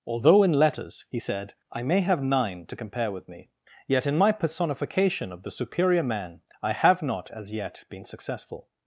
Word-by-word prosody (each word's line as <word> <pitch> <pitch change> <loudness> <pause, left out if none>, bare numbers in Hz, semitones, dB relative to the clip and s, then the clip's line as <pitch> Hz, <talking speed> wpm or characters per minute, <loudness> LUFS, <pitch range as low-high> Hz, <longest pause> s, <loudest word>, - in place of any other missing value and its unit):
"Although 145 - +7
in 190 -5 +4
letters," 150 0 +1
he - - -4
said, 100 0 -5 0.2
"I 120 - -5
may 170 +10 +2
have 180 -6 +1
nine 125 -10 0
to - - -10
compare 115 -1 -4
with 95 -2 -10
me, - - -17 0.4
yet 135 +1 +1
in 145 +2 +1
my 200 +5 +6
personification 175 - -1
of 90 +1 -14
the - - -8
'superior 175 +8 +1
man' 100 -9 -4 0.2
I - - 0
have 185 -2 +4
not 130 -6 -4
as 105 -2 -10
yet 110 -1 -7
been - - -13
successful." - - -8
135 Hz, 190 wpm, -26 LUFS, 110-175 Hz, 0.4 s, Although